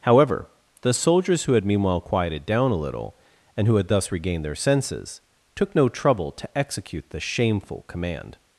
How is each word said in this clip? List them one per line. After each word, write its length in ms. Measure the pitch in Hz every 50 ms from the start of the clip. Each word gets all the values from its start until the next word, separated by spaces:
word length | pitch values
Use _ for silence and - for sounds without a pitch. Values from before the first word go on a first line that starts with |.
However, 480 | - 123 120 131 151 131 78 - - - _ _ _ _ _ _
the 120 | - 123 120
soldiers 500 | - - 170 170 185 180 - 180 156 -
who 100 | - 127
had 120 | 110 95
meanwhile 360 | 101 101 101 98 95 90 85
quieted 440 | - - - 95 87 85 78 73 71
down 260 | - 107 117 131 135
a 100 | 107 82
little 360 | 73 69 60 57 55 50 - _ _ _ _ _ _ _ _
and 120 | - 104
who 80 | 117 113
had 120 | 104 92
thus 260 | 87 110 98 - -
regained 320 | 98 87 82 92 87 82 76
their 120 | 76 73
senses 640 | - - 139 139 139 131 - 80 57 50 - - - _ _ _ _ _ _ _
took 200 | - 208 - -
no 140 | 165 135 120
trouble 420 | - - - 147 127 95 82 71
to 260 | - - - - _
execute 520 | 143 139 - - 107 - - - 78 - _
the 100 | - 80
shameful 640 | - - - - 120 113 107 98 - - - - -
command. 540 | - - 87 87 87 82 62 50 - - _ _ _ _